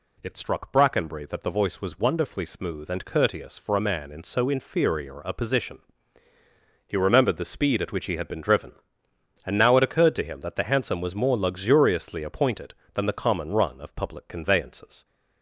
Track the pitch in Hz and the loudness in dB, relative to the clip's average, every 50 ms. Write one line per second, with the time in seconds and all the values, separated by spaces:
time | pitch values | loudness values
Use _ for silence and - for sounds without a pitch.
0 | _ _ _ _ - 95 _ - - - 95 - - - - 135 139 131 - 107 | _ _ _ _ -12 -12 _ -10 -4 -4 -4 -4 -4 2 4 6 6 6 4 0
1 | 85 78 76 76 76 - - 85 - 92 85 104 101 92 - - 101 90 - - | -2 -2 -6 -8 -6 -6 -8 -4 -4 -2 2 2 0 0 0 -4 -6 -8 -4 0
2 | 104 127 160 160 156 - - 101 85 - - - 92 87 80 76 76 - 90 95 | 0 0 2 0 -2 -2 -2 -6 -6 -6 -8 -6 -6 -6 -6 -6 -8 -6 -6 -6
3 | - - - 151 135 113 - 80 - 69 - - _ - 104 101 104 104 92 78 | -6 -2 0 2 2 2 0 -6 -12 -12 -16 -12 _ -2 0 0 2 0 -2 -4
4 | 73 71 73 80 - - - 127 123 135 143 135 - - - 180 147 101 82 78 | -6 -10 -12 -12 -12 -6 -4 -2 0 0 -2 -4 -6 -6 -2 0 0 0 0 -2
5 | 71 67 67 71 - 92 95 - 120 110 127 123 - - - 67 _ _ _ _ | -6 -8 -12 -10 -8 -8 -4 -4 -2 0 0 -2 -2 -4 -14 -18 _ _ _ _
6 | _ _ _ - _ _ _ _ _ _ _ _ _ _ _ _ _ _ - 98 | _ _ _ -20 _ _ _ _ _ _ _ _ _ _ _ _ _ _ -2 2
7 | 92 98 110 131 127 104 87 85 87 - - - 147 143 127 98 85 - - 92 | 2 6 6 6 4 4 0 -2 -4 -6 -4 -2 0 0 0 0 -2 -2 -4 -6
8 | - - 87 80 87 - - 80 78 - 107 101 - - - _ _ _ _ _ | -4 -4 -4 -4 -4 -6 -8 -6 2 2 2 2 2 -6 -20 _ _ _ _ _
9 | _ _ _ _ _ _ _ _ _ 95 101 104 110 120 127 131 131 127 - 156 | _ _ _ _ _ _ _ _ _ -2 2 4 6 8 8 6 4 4 4 4
10 | 170 160 - - 78 78 76 69 - 87 _ - 90 98 135 139 - - 95 87 | 4 4 4 0 -6 -6 -8 -8 -8 -6 _ -4 -2 0 0 -2 0 -2 -4 -2
11 | 90 90 90 104 120 135 127 107 95 92 92 92 95 110 135 156 143 110 90 82 | -2 -4 -2 0 0 0 2 2 0 -2 -2 -2 2 4 6 6 6 4 2 0
12 | - - - 82 76 76 - - 143 131 104 - 69 - - _ _ _ _ - | -4 -6 -8 -8 -8 -8 -2 0 0 0 0 -4 -10 -16 -18 _ _ _ _ -2
13 | 101 101 - - - 127 104 87 76 80 98 110 98 76 64 65 71 - _ - | -2 -2 -2 0 0 0 0 0 -2 0 2 2 2 2 0 -10 -16 -12 _ -6
14 | - - 80 73 _ _ - 87 78 - 98 87 - - - - - _ - - | -6 -6 -6 -16 _ _ -10 -6 2 2 2 2 2 -4 -14 -16 -16 _ -20 -20
15 | - _ _ _ _ _ _ _ | -20 _ _ _ _ _ _ _